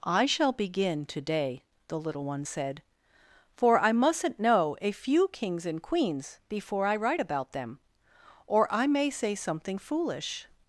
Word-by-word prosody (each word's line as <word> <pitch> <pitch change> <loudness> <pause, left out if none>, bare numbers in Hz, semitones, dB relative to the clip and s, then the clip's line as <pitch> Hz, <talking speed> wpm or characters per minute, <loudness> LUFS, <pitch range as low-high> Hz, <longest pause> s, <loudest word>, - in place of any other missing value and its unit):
"I 185 +8 +4
shall 285 0 +4
begin 190 - -2
to 150 - -7
day," 140 -3 -2 0.2
the 160 - -5
little 155 -3 -6
one 140 0 -5
said, 145 +1 -6 0.7
"for 235 -2 +6
I 215 +2 +5
mustn't 315 - +2
know 205 -10 +4
a 205 +1 0
few 300 - +2
kings 180 - -5
and 160 -1 -4
queens 170 - -2
before 200 -1 -3
I 210 +1 +3
write 240 +8 +1
about 140 - -4
them, 130 -1 -8 0.7
or 215 +1 +5
I 240 +6 +3
may 285 0 +3
say 225 -6 -2
something 190 +1 -5
foolish." 340 - -4
200 Hz, 165 wpm, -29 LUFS, 155-245 Hz, 0.7 s, for